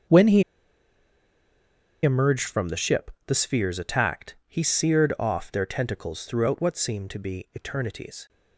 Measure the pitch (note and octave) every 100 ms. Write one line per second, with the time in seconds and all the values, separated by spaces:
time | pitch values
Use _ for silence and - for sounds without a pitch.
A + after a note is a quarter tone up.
0 | _ E3 G#3+ G3+ - _ _ _ _ _
1 | _ _ _ _ _ _ _ _ _ _
2 | D3+ C3 C#3 C3 - - F2+ E2 - C#3+
3 | - - - C#3 - B2+ F#2+ F2 E2+ C3
4 | G#2 - - - _ - D#3+ - D#3+ D#3
5 | D3+ - A2+ F2 - G#2 F#2 - B2 G#2
6 | E2+ D#2+ - A#2 A#2 - F3 - - G#2
7 | G2 G#2 F#2+ F#2 - - - C#3 A#2 -
8 | - - - _ _